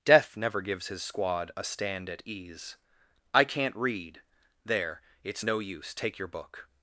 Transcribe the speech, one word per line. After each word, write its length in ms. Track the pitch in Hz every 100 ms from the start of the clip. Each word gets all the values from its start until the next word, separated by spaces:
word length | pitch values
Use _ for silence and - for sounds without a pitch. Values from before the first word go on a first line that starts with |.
Death 320 | - 151 -
never 260 | 107 113 104
gives 260 | 95 92 -
his 160 | 92
squad 480 | - - 92 87 87
a 80 | -
Stand 460 | - - 101 95 92
at 140 | 87
ease. 520 | - 101 87 80 - - _ _ _ _ _
I 100 | 131
can't 320 | 139 143 135
read. 460 | 107 127 104 82 78 _ _ _ _
There: 360 | 110 107 85 78 _ _
it's 220 | 95 -
no 160 | 110 110
use. 340 | 98 82 -
Take 260 | - 117 -
your 100 | 95
book. 400 | 85 - - - _